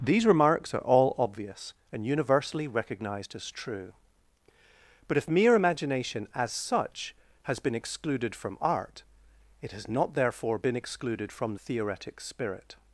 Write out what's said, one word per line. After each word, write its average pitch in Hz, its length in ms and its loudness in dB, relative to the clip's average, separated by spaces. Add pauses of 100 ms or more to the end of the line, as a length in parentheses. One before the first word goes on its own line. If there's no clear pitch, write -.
These 196 220 4
remarks 160 480 6
are - 140 -4
all 127 320 6
obvious 104 560 -4 (180)
and 113 140 -6
universally 147 600 2
recognized 104 680 -4
as - 160 -12
true. 98 380 -8 (1160)
But 147 100 2
if - 120 0
mere 202 240 6
imagination 147 800 0
as 123 180 -2
such - 640 -4 (280)
has 131 160 -4
been 117 160 -2
excluded 120 580 -4
from 98 260 -8
art, - 440 -4 (580)
it - 120 -12
has 104 140 -12
not 139 280 0
therefore 120 420 0
been 120 180 -2
excluded 113 560 -6
from 107 340 -6
theoretic 104 560 -6
spirit. - 540 -10 (180)